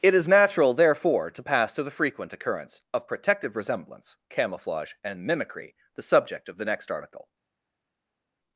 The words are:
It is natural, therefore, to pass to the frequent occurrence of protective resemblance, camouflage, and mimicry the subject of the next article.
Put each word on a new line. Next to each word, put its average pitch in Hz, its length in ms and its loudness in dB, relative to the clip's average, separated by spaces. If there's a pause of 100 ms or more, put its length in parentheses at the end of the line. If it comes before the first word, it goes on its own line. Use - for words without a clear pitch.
It 190 120 6
is 170 120 2
natural, 185 460 6
therefore, 143 560 2
to - 140 -12
pass 123 300 0
to 151 100 -6
the 139 80 -8
frequent 117 420 -4
occurrence 90 480 -8 (100)
of - 160 -4
protective 196 520 -2
resemblance, - 580 -8 (140)
camouflage, 87 640 -4 (100)
and 95 220 -10
mimicry - 480 -6 (220)
the 156 80 -12
subject - 440 0
of 90 100 -16
the 104 80 -6
next 104 260 -4
article. - 380 -12 (1300)